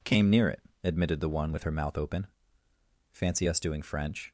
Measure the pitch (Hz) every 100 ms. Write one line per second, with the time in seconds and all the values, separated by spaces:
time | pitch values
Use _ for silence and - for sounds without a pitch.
0 | - 110 101 113 98 - _ _ 92 82
1 | 85 78 78 76 78 78 82 78 73 78
2 | 76 85 98 _ _ _ _ _ _ _
3 | _ - 90 85 87 80 85 76 - 73
4 | 76 - -